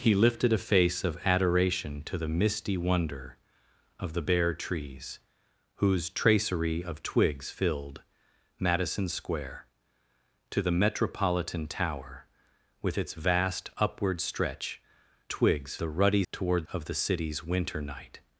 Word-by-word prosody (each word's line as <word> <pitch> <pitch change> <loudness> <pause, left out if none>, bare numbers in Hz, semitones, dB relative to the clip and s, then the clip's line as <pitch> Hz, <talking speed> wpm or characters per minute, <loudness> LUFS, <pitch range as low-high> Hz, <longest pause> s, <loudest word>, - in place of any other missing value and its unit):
He 115 -5 +5
lifted 120 +3 +4
a 110 - +5
face 90 -3 +3
of 85 -5 -1
adoration 90 -4 +2
to 95 - -4
the 80 -2 -3
misty 100 +5 +1
wonder 80 -8 -1 0.6
of 90 -4 -5
the 85 -1 -2
bare 85 +1 +2
trees, 70 -6 -6 0.6
whose 95 -4 +2
tracery 90 -7 +2
of 85 -3 -8
twigs 70 -2 +1
filled 70 -6 -3 0.6
Madison 90 +1 +1
Square; 75 -6 -5 0.8
to - - +1
the 90 -2 0
Metropolitan 90 -3 +1
Tower, 75 -5 -5 0.5
with - - -2
its - - -2
vast 90 +2 0
upward 95 -4 0
stretch - - -3 0.5
twigs 70 -1 +1
the 80 - -2
ruddy 100 +5 +4
toward 90 -4 0
of 85 -5 -5
the - - -5
city's 80 -4 -1
winter 90 -2 -2
night. 70 -2 -10
90 Hz, 125 wpm, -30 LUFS, 80-95 Hz, 0.8 s, He